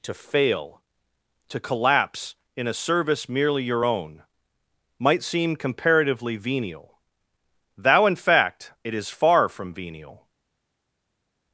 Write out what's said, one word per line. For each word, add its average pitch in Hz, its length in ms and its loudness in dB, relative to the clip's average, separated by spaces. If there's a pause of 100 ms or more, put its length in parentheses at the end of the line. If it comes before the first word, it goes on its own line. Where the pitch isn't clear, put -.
To - 120 -10
fail, 101 640 -2 (680)
to 120 100 -10
collapse 123 760 -2 (200)
in 123 120 -6
a 113 60 -4
service 160 560 -2
merely 139 340 -2
your 120 220 -2
own, 85 400 -4 (720)
might 147 240 2
seem 165 340 -4
comparatively 131 840 0
venial; 101 640 -8 (760)
thou, 139 300 6
in 190 100 2
fact, 135 560 2 (120)
it 113 100 -6
is 104 160 -6
far 160 380 4
from 92 260 -10
venial. 80 520 -14 (1300)